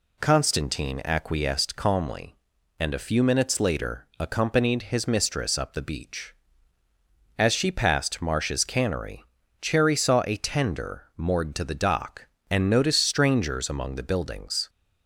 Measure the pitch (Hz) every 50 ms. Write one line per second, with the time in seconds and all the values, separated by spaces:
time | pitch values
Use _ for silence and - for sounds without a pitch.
0 | _ _ _ _ - 151 151 156 147 - - - 76 67 - - 76 67 65 67
1 | - - 80 78 - - 82 76 73 69 67 - - - - - - 107 98 92
2 | 82 67 50 50 - - _ _ _ _ _ _ _ _ _ _ 80 76 69 69
3 | - - 107 120 127 127 127 131 127 - - - 107 92 78 71 - 60 58 -
4 | - _ _ _ 110 - - 117 113 113 - 127 120 120 120 123 - - 123 120
5 | - - 117 104 - - - 67 58 - - 69 67 - - 76 69 - 76 71
6 | 71 _ - - - - _ _ _ _ _ _ _ _ _ _ _ _ _ _
7 | _ _ _ _ _ _ _ - 107 117 - - - 190 185 - - 92 76 69
8 | - - - - 85 80 78 76 - - 73 - - - - 127 127 110 78 58
9 | 55 52 101 - - _ _ _ _ _ _ _ - - - 156 156 156 151 -
10 | - - 127 123 - - 107 - - - - 147 139 104 76 - - - - -
11 | - _ _ - 82 87 90 85 82 78 73 - 87 73 78 71 98 98 82 -
12 | - - _ - - _ _ _ _ _ 98 98 95 98 110 123 139 156 147 -
13 | - - - - 143 139 135 123 90 73 65 65 65 - 73 69 64 65 67 65
14 | 64 - 92 92 80 - - 50 50 - - - - - _ _ _ _ _ _
15 | _